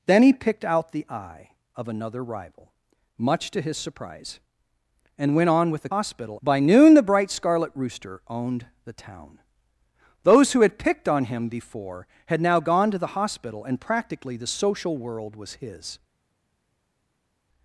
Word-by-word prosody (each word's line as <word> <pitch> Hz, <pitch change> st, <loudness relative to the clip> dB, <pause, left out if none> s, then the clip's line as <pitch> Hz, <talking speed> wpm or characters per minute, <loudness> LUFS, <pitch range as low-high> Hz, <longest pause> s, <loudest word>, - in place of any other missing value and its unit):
Then 200 Hz, +6 st, +6 dB
he 270 Hz, +1 st, +8 dB
picked 220 Hz, -4 st, -5 dB
out 165 Hz, 0 st, -1 dB
the 150 Hz, -1 st, -8 dB
eye 95 Hz, -10 st, -14 dB, 0.3 s
of 120 Hz, -1 st, -11 dB
another 115 Hz, +2 st, -9 dB
rival, 110 Hz, -8 st, -14 dB, 0.4 s
much -, -, -2 dB
to -, -, -5 dB
his -, -, -7 dB
surprise, -, -, -12 dB, 0.8 s
and 145 Hz, 0 st, -1 dB
went 170 Hz, +1 st, +3 dB
on 165 Hz, +1 st, +2 dB
with 155 Hz, -2 st, -7 dB
the -, -, -10 dB
hospital. 120 Hz, -, -7 dB
By 140 Hz, 0 st, +1 dB
noon 250 Hz, -, +9 dB
the 295 Hz, -, +9 dB
bright 200 Hz, -2 st, +1 dB
scarlet 170 Hz, -2 st, -2 dB
rooster 100 Hz, -8 st, -10 dB
owned 120 Hz, +1 st, -7 dB, 0.2 s
the 115 Hz, -, -16 dB
town. 90 Hz, -9 st, -22 dB, 0.8 s
Those 270 Hz, +2 st, +7 dB
who 250 Hz, -, +2 dB
had 210 Hz, -1 st, +4 dB
picked 330 Hz, +3 st, -3 dB
on 140 Hz, -3 st, 0 dB
him 115 Hz, -2 st, -7 dB
before 100 Hz, -6 st, -13 dB, 0.2 s
had 165 Hz, -1 st, -2 dB
now 175 Hz, 0 st, +2 dB
gone 175 Hz, +6 st, +1 dB
to 190 Hz, -, -4 dB
the 175 Hz, +2 st, -7 dB
hospital, 120 Hz, -, -6 dB
and 130 Hz, -2 st, -6 dB
practically 165 Hz, -, -6 dB
the 120 Hz, +1 st, -13 dB
social 190 Hz, -, -3 dB
world 110 Hz, -4 st, -11 dB
was 100 Hz, -3 st, -15 dB
his. -, -, -14 dB
145 Hz, 165 wpm, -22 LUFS, 115-190 Hz, 0.8 s, noon